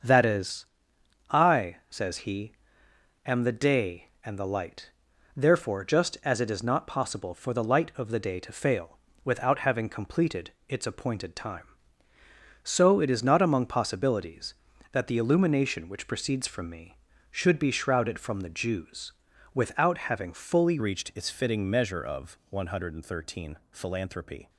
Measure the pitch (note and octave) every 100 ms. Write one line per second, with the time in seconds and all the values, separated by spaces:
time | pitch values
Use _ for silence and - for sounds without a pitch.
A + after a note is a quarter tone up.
0 | A#2+ B2+ A#2 G#2 F#2 - - _ _ _
1 | _ _ _ C#3+ F3 D3 F2+ - _ -
2 | G2 - - G2 G#2+ _ _ _ _ _
3 | _ _ - B2 A#2+ A2+ C#3+ C3+ F#2+ F2
4 | - _ A#2 G2 F#2+ G2 F2 - - _
5 | _ _ _ - C#3+ E3+ - G2 G2 D#3
6 | E3+ - C#3 A#2 A2+ G2 A#2 C3+ - C3+
7 | B2 G2+ F#2 F2 - A#2+ A2 C#3 E3 -
8 | A2 A2+ G2+ F2+ - - C#3+ A2 E2+ _
9 | _ _ C3+ A#2+ B2 C#3+ C3+ A#2 A2 -
10 | G2 - E3 F#2 E2+ _ _ C3 - -
11 | B2 G#2+ F2 - A2+ E2+ - _ _ _
12 | _ _ - - - - - - F3+ G3
13 | D3 A#2+ B2 D#3+ F3+ C3+ A#2+ B2 G#2+ G2
14 | C3+ A2 E2+ D#2+ - - _ _ - C3
15 | - A#2 A#2 E3 F3+ C#3+ C3+ - E2 G2
16 | - G#2+ - C3+ - - F2 E2 E2+ _
17 | _ _ _ - F3+ D#3+ C#3+ - - B2+
18 | A#2 - - G2+ F2 E2 A#2 G2+ D#2 -
19 | - _ _ _ - C3+ A2+ - E3+ F3
20 | - A2 F2+ - - E3+ E3+ D#3+ G#2+ F#2+
21 | - - - - B2+ G#2+ F#2+ A#2 A2 F2+
22 | B1 C#2 - - _ G2 F2+ G2 F2 D#2+
23 | - F2 D#2 - D#2 D2 _ - F2+ F#2
24 | F#2+ F2+ - - -